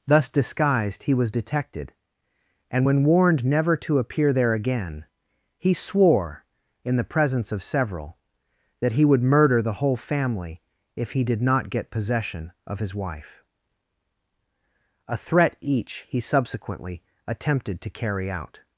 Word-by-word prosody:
Thus 145 -2 +5
disguised 135 -7 0
he 145 - +1
was 125 -3 +1
detected; 115 - -5 0.8
and 130 +2 +2
when 140 0 +4
warned 165 -3 +4
never 160 +5 +3
to 150 -1 0
appear 145 +4 +1
there 125 -3 +2
again, 105 -9 -4 0.5
he 185 0 +2
swore, 155 - +2 0.4
in 125 0 0
the 120 - 0
presence 130 -9 0
of 100 -4 -5
several, 90 - -3 0.6
that 125 -1 0
he 150 +5 +4
would 135 -4 +5
murder 135 -2 +5
the 115 -2 -3
whole 140 0 0
family 115 - -4 0.3
if 120 -2 -6
he 130 -2 0
did 120 -2 -1
not 130 +1 +1
get 120 -5 -5
possession 105 -6 -4
of 100 - -7
his 105 -3 -5
wife 90 -7 -9 1.6
a - - -4
threat 170 -1 +3
each 135 -6 -3
he 125 - -2
subsequently 110 - -2 0.3
attempted 120 - -3
to 110 - -7
carry 100 -5 -5
out. 90 -6 -9
125 Hz, 145 wpm, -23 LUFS, 105-145 Hz, 1.6 s, Thus